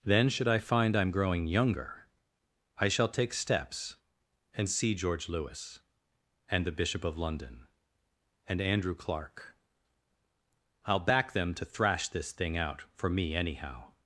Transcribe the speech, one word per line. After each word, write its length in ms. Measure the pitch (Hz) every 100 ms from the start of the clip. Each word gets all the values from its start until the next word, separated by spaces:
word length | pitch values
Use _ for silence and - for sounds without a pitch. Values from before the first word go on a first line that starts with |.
Then, 260 | 101 104 135
should 180 | - 120
I 100 | 110
find 380 | - 117 113
I'm 160 | 104 92
growing 340 | 95 95 87
younger, 600 | 82 95 127 90 60 - - _ _ _ _ _ _ -
I 100 | 101
shall 200 | - 113
take 260 | - 120
steps 640 | - - 98 67 - - - _ _ _ _ _
and 160 | - 98
see 260 | - 117
George 340 | 98 90 82 -
Lewis, 500 | 85 69 - - - _ _ _ _ _ _ _
and 160 | 92
the 60 | 87
Bishop 320 | 78 85 -
of 140 | 85 80
London, 500 | 82 76 65 60 60 _ _ _ _ _ _ _ -
and 120 | 92
Andrew 360 | 95 104 92
Clark. 600 | 87 - 78 - - - _ _ _ _ _ _ _ _ _ _ _ _ _
I'll 140 | - 98
back 340 | 90 131 -
them 200 | 101 87
to 120 | 87
thrash 420 | - - 104 87 -
this 240 | 87 -
thing 260 | - 87 85
out 260 | 78 71 -
for 140 | - 92
me 260 | 92 82
anyhow. 560 | 82 85 69 71 64 - _